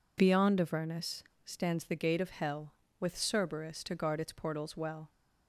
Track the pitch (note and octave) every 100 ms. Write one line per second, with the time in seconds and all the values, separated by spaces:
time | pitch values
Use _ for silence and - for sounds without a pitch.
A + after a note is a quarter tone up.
0 | _ - F#3+ F#3 G3+ G3 E3 D#3 D#3+ E3
1 | - - - _ - - F3+ E3+ - D#3+
2 | D#3+ E3+ F#3 - D#3 D3 D3+ _ _ _
3 | F3+ - - G#3+ F3 D#3 D#3+ - - F3
4 | D#3 D3+ D#3+ - E3 D3+ D3+ - D#3 D#3
5 | D#3 _ _ _